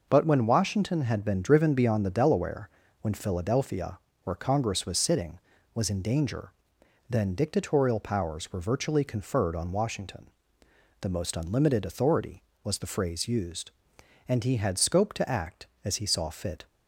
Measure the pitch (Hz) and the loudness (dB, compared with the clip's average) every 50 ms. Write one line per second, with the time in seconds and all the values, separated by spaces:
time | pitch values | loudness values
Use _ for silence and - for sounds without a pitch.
0 | _ _ - 143 156 160 147 135 113 107 123 165 190 - - 214 185 - 185 160 | _ _ 4 4 6 6 4 4 4 4 4 4 4 2 0 -2 -2 0 -2 -2
1 | 139 113 117 104 104 107 98 92 92 - 143 151 165 156 143 127 123 117 107 107 | 0 0 -2 -2 0 -2 -2 -2 4 6 6 6 6 4 4 4 4 4 2 2
2 | 101 95 92 117 127 156 131 90 87 80 - - - - _ _ _ _ _ _ | 0 0 2 2 4 4 4 2 0 -4 -6 -8 -12 -16 _ _ _ _ _ _
3 | - 113 101 - - 107 90 87 85 98 113 135 131 - - 92 82 82 92 - | -4 -4 -4 -2 -2 -2 -2 -2 0 2 0 0 0 -2 -6 -6 -6 -8 -10 -14
4 | _ _ _ _ _ 98 - - - - 135 147 131 107 92 - - 98 87 - | _ _ _ _ _ -6 -6 -4 0 0 0 2 2 0 -2 -2 -4 -4 -2 -2
5 | - - 175 135 85 78 78 - _ _ _ _ _ _ _ 117 107 101 104 95 | 0 0 0 0 -2 -6 -12 -16 _ _ _ _ _ _ _ -4 -2 -2 -2 -2
6 | 90 107 120 151 147 131 85 85 - - _ _ _ _ _ _ _ _ _ _ | -2 0 0 0 0 -2 -4 -8 -10 -14 _ _ _ _ _ _ _ _ _ _
7 | _ _ 117 113 104 95 90 90 151 - - 202 185 - - 143 135 127 117 104 | _ _ 0 0 0 0 0 0 -2 0 0 -4 -2 2 2 2 4 4 0 -2
8 | - - 104 101 90 82 78 80 - - - 92 85 107 127 143 - - 151 147 | -2 -2 -2 0 0 -2 -4 -8 -10 -8 -8 -6 -2 -2 -2 -2 -2 0 0 0
9 | 139 - - 107 - - - 135 101 82 82 82 85 87 90 98 113 120 - - | 0 0 -6 -8 -6 0 0 2 2 2 0 -2 -4 -4 -2 -2 -2 -2 -4 -10
10 | 98 92 - - - - _ _ _ _ _ _ _ _ _ _ _ _ _ _ | -12 -14 -14 -18 -20 -20 _ _ _ _ _ _ _ _ _ _ _ _ _ _
11 | - 98 90 87 87 - - 87 85 85 104 131 151 156 131 107 92 85 - - | -4 -2 -2 -2 -2 -4 -4 -6 -4 0 2 4 4 4 4 2 0 -4 -2 0
12 | 123 147 165 113 - - 90 90 _ _ _ _ _ 104 98 - - - - - | 2 2 2 2 0 -6 -14 -18 _ _ _ _ _ -6 -4 -4 -6 -6 -2 -2
13 | 95 85 85 87 - - 120 117 90 85 82 - - - _ _ _ _ _ - | -2 -2 -2 -6 -4 -2 -2 -2 -2 -4 -8 -12 -14 -14 _ _ _ _ _ -20
14 | _ _ _ _ _ - 127 123 107 127 131 110 104 101 92 - - - - 175 | _ _ _ _ _ -2 -2 0 0 0 0 0 0 0 0 0 0 2 4 2
15 | 208 214 - - - - 131 117 - 85 _ _ - _ _ _ _ 104 - - | 2 2 -2 -4 -2 -2 0 -4 -4 -6 _ _ -20 _ _ _ _ -6 -4 -4
16 | 110 95 - 95 82 76 - - - 101 80 - - _ _ _ _ | -2 -2 -2 -2 -2 -6 -8 -8 -8 -8 -8 -8 -14 _ _ _ _